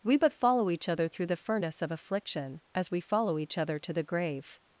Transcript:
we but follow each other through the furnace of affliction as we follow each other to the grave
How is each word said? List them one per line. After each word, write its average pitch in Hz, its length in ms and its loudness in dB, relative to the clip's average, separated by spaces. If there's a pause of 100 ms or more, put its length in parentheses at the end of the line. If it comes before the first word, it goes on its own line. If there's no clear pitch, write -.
we 247 140 6
but 285 160 6
follow 247 360 4
each 170 180 -2
other 165 200 2
through 175 200 -4
the 175 80 0
furnace 180 460 -2
of 160 100 -2
affliction 156 680 -6 (120)
as 185 160 -2
we 175 120 -2
follow 208 360 0
each 156 200 -4
other 156 220 0
to 160 140 -6
the 160 100 0
grave 160 580 -4 (180)